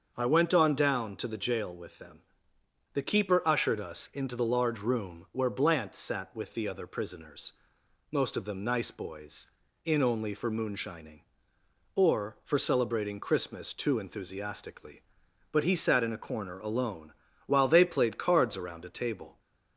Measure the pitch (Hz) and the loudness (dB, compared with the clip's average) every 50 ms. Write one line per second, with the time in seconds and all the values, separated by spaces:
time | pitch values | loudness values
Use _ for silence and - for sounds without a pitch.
0 | _ _ _ - 120 123 147 165 170 170 180 170 160 156 143 127 147 143 135 123 | _ _ _ -4 0 2 4 4 4 6 6 4 6 4 4 2 2 2 2 0
1 | 113 104 98 - - 113 110 101 - 123 120 113 107 92 87 87 87 82 - - | -4 -6 -6 -6 -6 -6 -4 -2 0 0 0 0 -2 -6 -8 -10 -12 -14 -14 -18
2 | 90 85 85 78 _ _ _ _ _ _ _ _ _ _ _ _ _ _ _ 143 | -20 -20 -20 -20 _ _ _ _ _ _ _ _ _ _ _ _ _ _ _ -4
3 | 135 - - 208 196 - 180 180 - 165 151 135 - 135 117 104 98 87 85 - | -2 2 2 2 4 6 4 4 4 2 2 2 2 0 0 0 -4 -4 -2 -2
4 | - - - 143 135 123 123 117 120 113 120 123 123 120 117 101 98 117 127 117 | -2 -2 -2 -6 -4 -4 0 0 0 2 2 2 2 0 -2 -2 0 0 0 0
5 | 101 92 85 85 90 _ - 131 131 123 107 123 139 160 160 135 107 95 - - | -2 -6 -10 -14 -18 _ -4 -2 -2 -2 0 2 2 2 2 2 -2 -4 -2 0
6 | - - 113 98 95 - _ 113 104 - - 117 107 101 92 92 90 87 - - | 0 0 0 -4 -6 -8 _ -8 -8 -6 -4 -4 -4 -4 -4 -6 -10 -8 -4 -6
7 | 110 95 90 82 80 78 73 - - - - _ _ _ _ _ _ _ _ _ | -4 -4 -6 -12 -14 -14 -10 -10 -10 -10 -10 _ _ _ _ _ _ _ _ _
8 | _ _ - 143 135 123 - 120 95 104 98 95 101 117 123 120 113 - - - | _ _ -2 0 0 0 -2 -4 -4 -4 -6 -4 -4 -2 -2 -2 -2 -4 -6 -6
9 | 98 85 78 76 76 76 - - - _ _ _ _ _ _ _ _ 170 156 147 | -8 -8 -8 -10 -10 -8 -8 -8 -8 _ _ _ _ _ _ _ _ -2 0 2
10 | 135 123 117 110 110 107 101 - - 117 110 113 113 107 101 95 - 104 87 82 | 2 2 0 0 -2 -4 -4 -2 -4 -2 -2 -2 -4 -4 -4 -6 -6 -6 -8 -12
11 | 78 78 78 76 _ _ _ _ _ _ _ _ _ _ _ _ _ _ _ 190 | -14 -16 -20 -20 _ _ _ _ _ _ _ _ _ _ _ _ _ _ _ 4
12 | 190 170 131 110 101 107 - _ _ - 151 135 - - 139 127 123 107 117 110 | 4 4 4 2 0 -6 -8 _ _ 0 0 2 4 4 4 2 2 2 0 -2
13 | 104 104 101 101 - - 156 127 - - - 92 85 - - - - 147 135 110 | -2 -2 -4 -6 0 0 2 2 2 -2 -6 -8 -6 -6 -6 -2 0 0 0 0
14 | 98 92 - 104 95 87 95 95 101 104 98 - - 90 - - - 76 73 - | -2 -6 -8 -8 -8 -6 -8 -6 -6 -6 -6 -6 -8 -8 -14 -14 -18 -18 -18 -18
15 | _ _ _ _ _ _ _ _ _ _ - 151 - 180 190 - - 170 139 123 | _ _ _ _ _ _ _ _ _ _ 0 0 2 4 4 4 4 4 4 4
16 | 117 113 113 104 - - 135 110 101 92 90 95 104 107 110 123 127 113 92 82 | 2 0 -2 -6 -6 -6 -4 -4 -4 -6 -8 -6 -6 -2 -2 -2 -2 -2 -4 -8
17 | 78 78 - _ _ _ _ _ _ - 139 139 135 127 151 175 180 175 - 143 | -12 -18 -20 _ _ _ _ _ _ 0 2 2 4 6 8 6 6 6 4 2
18 | 123 113 104 - - - 180 160 131 110 - 98 90 87 85 85 85 90 - - | 2 2 0 -2 0 4 4 4 4 2 0 -6 -6 -8 -10 -10 -14 -8 -6 -4
19 | 123 120 110 92 80 - - _ _ _ _ _ _ _ _ | -4 -4 -4 -6 -10 -18 -18 _ _ _ _ _ _ _ _